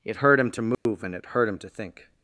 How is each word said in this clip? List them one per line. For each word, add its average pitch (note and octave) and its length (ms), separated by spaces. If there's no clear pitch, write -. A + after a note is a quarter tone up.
It G#2+ 140
hurt C#3 220
him B2 120
to A#2 120
move A2+ 400
and F#2 100
it F2+ 140
hurt A#2+ 220
him G2 100
to G2 100
think. - 400